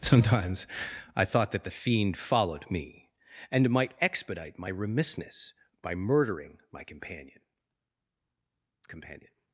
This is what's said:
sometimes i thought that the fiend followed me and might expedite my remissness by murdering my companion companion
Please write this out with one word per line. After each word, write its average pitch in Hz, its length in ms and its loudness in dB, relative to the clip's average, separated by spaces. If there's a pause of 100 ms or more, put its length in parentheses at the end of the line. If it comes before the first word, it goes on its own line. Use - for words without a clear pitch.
sometimes 107 640 6 (500)
i 95 100 4
thought 113 260 2
that 101 120 -4
the - 140 -12
fiend 104 400 2
followed 95 540 0
me - 400 -8 (400)
and 131 180 4
might 127 320 2
expedite 87 560 -4
my 90 120 -8
remissness 104 840 -4 (300)
by 87 120 -6
murdering 101 680 -2 (120)
my - 120 -16
companion - 580 -16 (1500)
companion 80 420 -18 (240)